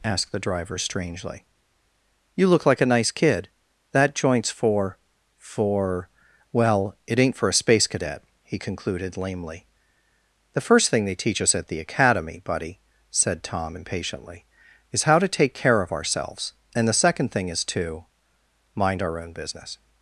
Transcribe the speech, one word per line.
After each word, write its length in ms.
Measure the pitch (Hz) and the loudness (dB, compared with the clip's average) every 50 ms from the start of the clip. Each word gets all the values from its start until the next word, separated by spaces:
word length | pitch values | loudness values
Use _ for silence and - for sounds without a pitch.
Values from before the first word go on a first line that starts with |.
| - | -2
asked 280 | 113 101 90 - _ | -2 -2 -2 -4 _
the 80 | - 98 | -6 -6
driver 380 | - 104 92 87 85 87 92 | -4 -4 -4 -4 -4 -6 -6
strangely. 680 | 92 - - - 101 90 87 85 87 - - - - _ _ _ _ _ _ _ _ _ _ _ _ _ _ _ _ _ _ _ | -6 -6 -6 -6 -6 -6 -6 -10 -10 -10 -12 -12 -12 _ _ _ _ _ _ _ _ _ _ _ _ _ _ _ _ _ _ _
"You 120 | - 185 | 2 4
look 180 | 185 175 151 - | 6 4 6 6
like 160 | 147 127 - | 4 4 4
a 120 | 139 123 123 | 4 4 4
nice 180 | 117 110 - | 4 2 0
kid. 380 | - - 170 151 113 87 90 _ _ _ _ _ _ _ _ _ | 0 2 2 2 2 0 -4 _ _ _ _ _ _ _ _ _
That 240 | - 135 143 143 143 | 2 2 2 2 2
joint's 360 | - - 135 127 120 107 - | 0 2 2 2 2 0 -4
for 460 | - - - 113 104 104 98 92 - _ _ _ _ _ _ _ _ | -6 0 0 2 2 2 0 -2 -6 _ _ _ _ _ _ _ _
for 720 | _ - - - - 107 101 101 98 98 92 90 90 90 _ _ _ _ _ _ _ _ _ - | _ -20 -12 -4 -2 0 0 2 0 0 0 -2 -4 -6 _ _ _ _ _ _ _ _ _ 2
well, 420 | 120 117 113 107 98 98 101 - _ _ | 4 4 4 4 2 0 -4 -8 _ _
it 100 | - 117 | -2 2
ain't 200 | 120 127 135 - | 2 2 2 2
for 120 | - - 98 | 0 0 0
a 40 | 90 | 0
Space 340 | - - - 117 107 - | 0 4 4 4 4 4
Cadet," 360 | - - 104 90 76 73 71 _ _ _ _ | 0 -2 -6 -6 -6 -8 -10 _ _ _ _
he 160 | _ _ - 98 | _ _ -10 -8
concluded 600 | - 117 95 - - 110 95 90 95 92 87 95 | -6 -8 -10 -6 -4 -4 -4 -4 -6 -8 -6 -6
lamely. 480 | 95 95 92 90 85 80 82 87 _ _ _ _ _ _ _ _ _ _ _ _ _ _ _ _ _ _ _ | -6 -6 -6 -8 -10 -10 -12 -14 _ _ _ _ _ _ _ _ _ _ _ _ _ _ _ _ _ _ _
"The 120 | 143 - | -6 2
first 240 | - 233 240 - - | 4 4 4 6 4
thing 140 | - 117 104 | 2 0 0
they 120 | 98 92 | 0 -4
teach 240 | - - 117 98 - | -2 -2 -2 -2 0
us 140 | 95 - - | 0 0 0
at 140 | 92 80 - | 0 -4 -6
the 120 | 85 78 | -8 -8
Academy, 600 | 78 - - - 139 123 113 92 80 80 82 85 _ | -8 -6 2 4 4 4 4 2 -2 -6 -12 -12 _
buddy," 360 | - 87 80 80 82 92 _ _ _ _ _ _ _ | -6 -6 -6 -6 -10 -12 _ _ _ _ _ _ _
said 340 | - - - 113 87 80 - | -2 0 0 0 -2 -4 -6
Tom 320 | - - 87 80 80 87 | -8 -6 -6 -6 -6 -10
impatiently, 720 | 82 85 - 98 90 85 - - 69 - 82 85 85 _ _ _ _ _ - - _ _ _ | -12 -10 -8 -8 -6 -6 -8 -10 -12 -14 -18 -18 -20 _ _ _ _ _ -20 -20 _ _ _
"is 120 | - - - | -6 0 4
how 160 | 156 156 170 | 4 4 4
to 80 | 196 | 4
take 260 | 185 - - 156 127 _ | 0 2 2 2 2 _
care 280 | - - 135 117 104 | 0 4 4 4 4
of 100 | 92 - | 2 -2
ourselves, 640 | 95 73 - - - - 67 - - - - - _ _ _ _ _ | -6 -6 -4 -4 -4 -4 -6 -8 -10 -12 -12 -12 _ _ _ _ _
and 140 | 120 113 | 0 2
the 60 | 113 107 | 2 2
second 380 | - - 175 170 - 147 113 | 4 4 2 2 2 -4 -2
thing 180 | - 107 92 90 | -2 -4 -4 -4
is 140 | 82 - - | -6 -6 -6
to 400 | - - 101 87 82 80 80 - _ _ _ _ _ _ _ _ _ _ _ _ _ _ | -4 -4 -4 -4 -4 -6 -10 -14 _ _ _ _ _ _ _ _ _ _ _ _ _ _
mind 280 | 101 98 95 95 92 | 0 2 2 2 0
our 160 | 95 85 82 | -2 -4 -4
own 140 | 82 82 85 | -6 -10 -12
business." 460 | 82 82 78 76 - - - - - _ _ _ _ _ | -12 -12 -10 -10 -12 -12 -14 -16 -18 _ _ _ _ _